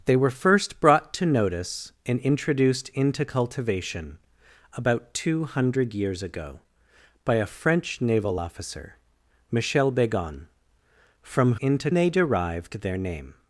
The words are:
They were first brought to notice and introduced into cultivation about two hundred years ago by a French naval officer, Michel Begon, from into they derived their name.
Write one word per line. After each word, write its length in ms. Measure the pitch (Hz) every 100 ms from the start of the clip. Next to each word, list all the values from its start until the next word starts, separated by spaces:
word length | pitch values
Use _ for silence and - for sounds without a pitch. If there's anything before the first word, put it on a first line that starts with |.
They 100 | -
were 160 | 127 135
first 480 | - 190 202 - -
brought 340 | 156 151 -
to 100 | -
notice 640 | 180 131 98 87 90 - - _
and 140 | - 123
introduced 720 | 131 143 - 135 131 131 -
into 360 | 135 139 135
cultivation 920 | 143 127 120 - 113 95 - - 78 73 _ _ _ _ _ -
about 360 | 123 120 -
two 320 | - 165 160
hundred 480 | 151 135 127 131 123
years 300 | 101 98 90
ago 380 | 92 87 73 67 _ _ _ _ _ _
by 100 | -
a 100 | 113
French 560 | 101 - 160 170 - -
naval 380 | 120 110 101 87
officer, 600 | 85 - - - - - _ _ _ _ _
Michel 400 | 117 - 147 135
Begon, 560 | 127 117 107 82 71 78 _ _ _ _ _ _ _
from 340 | - - 127
into 360 | 113 135 139 151
they 160 | 175 175
derived 720 | 185 165 98 87 85 - 104
their 160 | 98 92
name. 380 | 92 80 65 -